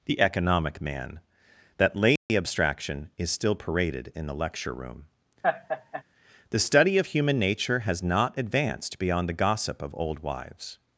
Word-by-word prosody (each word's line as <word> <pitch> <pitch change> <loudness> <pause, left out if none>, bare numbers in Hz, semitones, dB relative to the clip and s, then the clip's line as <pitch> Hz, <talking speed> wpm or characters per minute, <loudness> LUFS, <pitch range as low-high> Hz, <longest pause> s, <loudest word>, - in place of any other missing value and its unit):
The - - -1
Economic 85 -4 +2
Man 70 -4 -7 0.6
that - - +4
lazy 110 +2 +4
abstraction 75 -4 -1
is 85 -1 -2
still 105 +4 +1
paraded 80 -7 -3
in 80 -1 -8
the 70 - -7
lecture 80 +2 -5
room; 65 +3 -13 1.5
the - - 0
study 195 +1 +6
of 190 - +2
human 145 -4 +1
nature 110 +6 +1
has 95 -6 -3
not 105 +10 +1
advanced 115 -6 -1
beyond 90 -1 0
the 85 - -3
gossip 110 +3 0
of 70 0 -9
old 80 -2 -4
wives. 70 -3 -9
90 Hz, 150 wpm, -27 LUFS, 75-110 Hz, 1.5 s, study